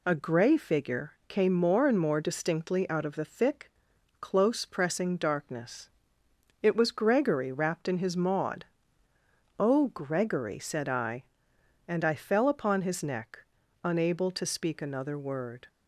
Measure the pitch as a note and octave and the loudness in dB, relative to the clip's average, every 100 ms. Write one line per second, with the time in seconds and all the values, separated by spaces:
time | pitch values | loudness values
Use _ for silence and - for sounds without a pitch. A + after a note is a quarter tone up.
0 | F3+ D#3+ - E3 A3+ D#4+ - D3+ - B2 | -2 -2 2 4 4 4 2 -2 0 -6
1 | - _ _ G#3 F#3+ F3+ F3 G3+ C#4+ G#3 | -6 _ _ 0 2 4 4 4 4 2
2 | D#3 D3+ D#3 - - D#3+ - F#3 F#3+ D#3+ | 2 0 -2 -4 -2 -2 -2 -2 0 -2
3 | D3+ D3 D#3 - B3 D4 - _ _ _ | -4 -6 -8 0 0 0 -16 _ _ _
4 | _ _ - F#3+ G3+ A#3 - - F3+ - | _ _ -2 2 2 0 -8 -2 -2 -2
5 | F3+ F3+ D#3+ D3 _ B2 A#2+ - - _ | -4 -2 -2 -2 _ -12 -12 -16 -20 _
6 | _ _ _ _ _ _ G#3+ G#3 A#3 - | _ _ _ _ _ _ 2 4 0 2
7 | G#3+ C4 B3+ C#3+ C3 C3 D#3 E3 - F3+ | 4 4 4 0 -2 -2 -2 -2 -2 0
8 | F#3 F3 F3+ F#3+ C#3 - - _ _ _ | 0 0 0 0 -2 -6 -14 _ _ _
9 | _ _ _ _ _ - G#3 C#4+ C4+ - | _ _ _ _ _ 0 4 4 2 -2
10 | C#3 D#3+ A3 D#3 A2 - - D#3 C#3 B2+ | -2 0 0 -2 -4 -8 -6 -4 -2 -2
11 | A2+ B2 _ _ _ _ _ _ - E3+ | -2 -6 _ _ _ _ _ _ -6 -2
12 | D#3+ D3+ - G3+ C4+ C#4+ G#3+ G3 F#3 F3+ | 0 -2 0 2 2 0 0 0 -2 -4
13 | D3 A#2+ A2+ - _ _ _ _ F3 E3+ | -4 -6 -8 -20 _ _ _ _ -2 2
14 | E3+ E3+ F#3 F3+ F3 - E3+ D3+ D3 C3+ | 0 0 -2 -2 -6 -4 -4 -4 -6 -6
15 | C3+ D3 C#3 C3+ A#2+ B2 - _ | -6 -6 -6 -6 -6 -12 -20 _